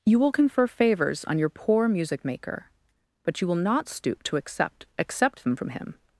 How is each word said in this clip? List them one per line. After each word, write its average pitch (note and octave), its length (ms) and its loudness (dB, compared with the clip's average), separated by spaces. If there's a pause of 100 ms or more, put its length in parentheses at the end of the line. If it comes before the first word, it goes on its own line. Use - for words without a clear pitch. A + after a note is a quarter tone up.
You A3 140 6
will C4+ 140 4
confer C4+ 360 2
favors F#3 600 0
on D#3 160 -2
your D3+ 100 2
poor A3+ 380 0
music E3 360 -2
maker; - 460 -8 (540)
but - 180 -4
you F#3 60 0
will F3 80 0
not G#3 340 0
stoop - 360 -6
to - 100 -4
accept - 500 -4 (100)
accept - 480 -2
them B2 120 0
from - 160 -6
him. - 280 -12 (220)